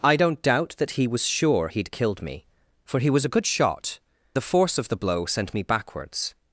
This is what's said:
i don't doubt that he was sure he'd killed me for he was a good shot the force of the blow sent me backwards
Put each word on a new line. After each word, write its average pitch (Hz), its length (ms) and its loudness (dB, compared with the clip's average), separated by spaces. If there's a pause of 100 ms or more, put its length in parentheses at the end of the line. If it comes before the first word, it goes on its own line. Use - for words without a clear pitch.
i 147 120 6
don't 160 260 2
doubt 135 360 0
that - 140 -2
he 131 160 0
was 117 180 -2
sure 113 420 2
he'd 104 240 -4
killed 95 300 -2
me 73 240 -10 (400)
for 131 140 -2
he 143 100 2
was 135 160 4
a 131 40 0
good 202 160 0
shot - 540 -2 (360)
the 131 60 0
force 180 360 2
of 120 100 -2
the 110 80 -2
blow 87 300 -2
sent 101 280 -4
me 104 100 -2
backwards - 720 -6 (180)